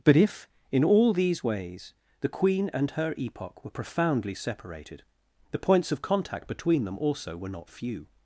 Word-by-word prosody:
But 150 -2 +9
if, 200 +7 +4 0.2
in 135 0 +4
all 215 +6 +7
these 180 -3 +1
ways, 95 -6 -5 0.3
the - - 0
Queen 190 +1 +1
and 140 +2 0
her 160 0 -2
epoch 125 -4 -9
were - - -11
profoundly 130 - -1
separated, 80 -5 -9 0.5
the - - -3
points 185 -3 +4
of - - -2
contact 195 -1 -2
between 165 -8 +1
them 95 0 -7
also 145 - -3
were 95 +3 -9
not 85 -3 -11
few. 120 -3 -8
145 Hz, 175 wpm, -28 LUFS, -, 0.5 s, But